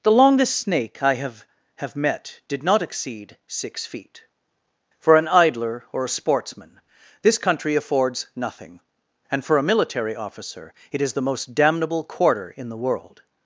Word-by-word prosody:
The 215 - +5
longest 265 +2 +6
snake 165 - -3
I 135 0 +5
have 125 -4 -8 0.3
have - - -9
met 145 +1 -3
did 140 -1 -5
not 200 +5 +4
exceed 110 -5 -8
six - - -6
feet. - - -14 0.8
For 160 - +7
an 155 0 +4
idler 120 -10 +3
or - - -3
a 125 - -2
sportsman, - - -3 0.4
this 220 +1 +5
country 160 -7 0
affords 130 -4 0
nothing, 115 -7 -9 0.5
and 135 -1 -2
for 155 -2 +4
a - - -1
military 140 - 0
officer 105 -4 -11 0.2
it 140 - -4
is 135 -4 0
the 140 - -3
most 130 -2 -3
damnable 160 +3 +2
quarter 175 +3 0
in 125 -3 -10
the 115 - -10
world. 125 +3 -5
140 Hz, 160 wpm, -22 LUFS, 125-165 Hz, 0.8 s, For